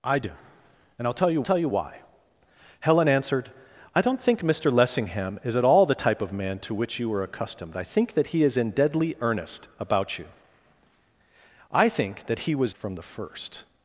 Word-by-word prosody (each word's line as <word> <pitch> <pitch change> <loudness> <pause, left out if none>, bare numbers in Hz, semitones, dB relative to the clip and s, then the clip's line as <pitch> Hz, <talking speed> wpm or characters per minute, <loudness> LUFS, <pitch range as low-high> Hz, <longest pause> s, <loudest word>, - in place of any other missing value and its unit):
"I 140 +1 +2
do, 105 -7 -8 0.7
and 120 - -3
I'll 120 - 0
tell 180 +6 +2
you 160 -3 +1
tell 190 +4 +2
you 165 -3 0
why," - - -4 0.8
Helen 160 0 +5
answered. 135 -2 +2 0.5
"I 180 - +6
don't 255 +3 0
think 240 -7 +2
Mister 160 -1 +2
Lessingham 110 -6 +1
is 120 -1 -3
at 125 - +2
all 190 +9 +8
the 135 - +1
type 110 - 0
of 100 -1 -5
man 95 -1 -5
to 110 - -8
which 115 +2 -3
you 115 -2 -2
are 100 -1 -1
accustomed. 90 -2 -9
I 90 - -4
think 220 +1 0
that 150 - +2
he 160 -2 +1
is 130 -3 +3
in 115 -3 +1
deadly 160 +5 +1
earnest 115 -2 -3
about - - -1
you. - - -13 1.5
I 220 - +6
think 110 - -3
that 115 - -3
he 160 -2 -1
was 125 -8 -1
from 100 0 -9
the 85 - -11
first. - - -10
130 Hz, 200 wpm, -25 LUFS, 110-160 Hz, 1.5 s, all